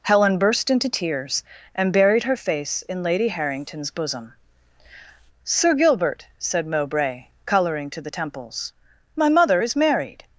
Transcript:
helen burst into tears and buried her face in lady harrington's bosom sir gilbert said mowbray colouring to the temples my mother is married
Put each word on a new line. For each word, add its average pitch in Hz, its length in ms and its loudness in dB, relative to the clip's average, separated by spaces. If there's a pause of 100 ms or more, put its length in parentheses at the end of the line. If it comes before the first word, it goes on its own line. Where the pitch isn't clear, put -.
helen 202 360 4
burst 208 320 2
into 254 180 0
tears 143 540 -4 (320)
and 190 180 0
buried 202 300 4
her 254 120 0
face 151 540 -4
in 185 140 -6
lady 180 240 0
harrington's 147 640 -6
bosom 127 420 -8 (1080)
sir - 320 2
gilbert 262 500 2 (140)
said 165 260 -4
mowbray 143 600 -2 (180)
colouring 160 460 0
to 160 100 -12
the 147 80 -12
temples 143 600 -10 (440)
my 302 140 2
mother 294 340 4
is 233 160 -2
married 247 480 0 (140)